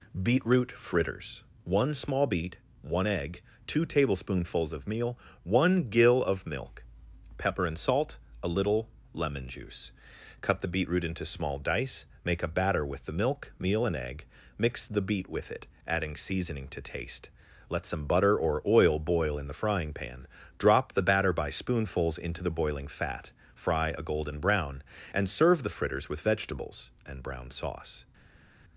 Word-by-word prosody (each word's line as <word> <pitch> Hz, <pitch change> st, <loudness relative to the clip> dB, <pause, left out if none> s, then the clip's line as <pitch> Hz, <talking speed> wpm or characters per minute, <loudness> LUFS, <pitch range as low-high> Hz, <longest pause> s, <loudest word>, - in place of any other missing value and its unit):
BEETROOT 125 Hz, +6 st, +3 dB
FRITTERS. 95 Hz, -9 st, -3 dB, 0.2 s
One 100 Hz, +11 st, +2 dB
small 140 Hz, 0 st, +2 dB
beet, 90 Hz, -4 st, -3 dB, 0.2 s
one 95 Hz, +3 st, -1 dB
egg, 90 Hz, -4 st, -3 dB, 0.2 s
two 155 Hz, +2 st, +1 dB
tablespoonfuls 95 Hz, -, +1 dB
of 70 Hz, -, -9 dB
meal, 120 Hz, +3 st, -2 dB, 0.3 s
one 155 Hz, -, +4 dB
gill 120 Hz, +3 st, +7 dB
of 95 Hz, -1 st, -1 dB
milk, 70 Hz, -6 st, -9 dB, 0.5 s
pepper 90 Hz, -, 0 dB
and 80 Hz, -2 st, -3 dB
salt, -, -, +1 dB, 0.2 s
a -, -, -1 dB
little 105 Hz, +5 st, +1 dB, 0.2 s
Lemon 70 Hz, -6 st, -4 dB
juice. 65 Hz, +2 st, -8 dB, 0.5 s
Cut -, -, 0 dB
the -, -, -3 dB
beetroot 90 Hz, -1 st, 0 dB
into 85 Hz, 0 st, -4 dB
small 70 Hz, -1 st, -1 dB
dice, 125 Hz, -, +1 dB, 0.2 s
make 85 Hz, 0 st, 0 dB
a -, -, -1 dB
batter 90 Hz, -1 st, +1 dB
with 70 Hz, -1 st, -9 dB
the -, -, -7 dB
milk, 125 Hz, -, -2 dB
meal, 105 Hz, +6 st, +1 dB
and 120 Hz, -, 0 dB
egg, 65 Hz, +3 st, -7 dB, 0.3 s
mix 115 Hz, 0 st, +2 dB
the 105 Hz, -3 st, 0 dB
beet 95 Hz, -1 st, -2 dB
with -, -, -7 dB
it, -, -, -10 dB, 0.2 s
adding 80 Hz, -2 st, -2 dB
seasoning 85 Hz, -9 st, 0 dB
to -, -, -6 dB
taste. -, -, -4 dB, 0.4 s
Let -, -, -3 dB
some 80 Hz, -3 st, 0 dB
butter 100 Hz, +6 st, +4 dB
or -, -, 0 dB
oil 75 Hz, -, +6 dB
boil 75 Hz, -1 st, 0 dB
in 70 Hz, -1 st, -7 dB
the 70 Hz, -, -8 dB
frying 90 Hz, -2 st, -1 dB
pan, 65 Hz, -3 st, -10 dB, 0.3 s
drop -, -, +5 dB
the 100 Hz, -, +2 dB
batter 95 Hz, 0 st, +4 dB
by 80 Hz, -3 st, -2 dB
spoonfuls 90 Hz, -, +1 dB
into 85 Hz, 0 st, -6 dB
the 90 Hz, -1 st, -1 dB
boiling 75 Hz, -4 st, -2 dB
fat; 75 Hz, -, -6 dB, 0.2 s
fry 80 Hz, 0 st, 0 dB
a -, -, -7 dB
golden 75 Hz, -1 st, -4 dB
brown, 80 Hz, -7 st, +1 dB, 0.3 s
and 100 Hz, -1 st, +2 dB
serve 160 Hz, -, +6 dB
the -, -, -2 dB
fritters 65 Hz, +2 st, -4 dB
with 75 Hz, -, -5 dB
vegetables 105 Hz, -11 st, -2 dB
and 65 Hz, -1 st, -12 dB
brown 60 Hz, -2 st, -9 dB
sauce. -, -, -6 dB
90 Hz, 165 wpm, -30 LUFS, 75-105 Hz, 0.5 s, gill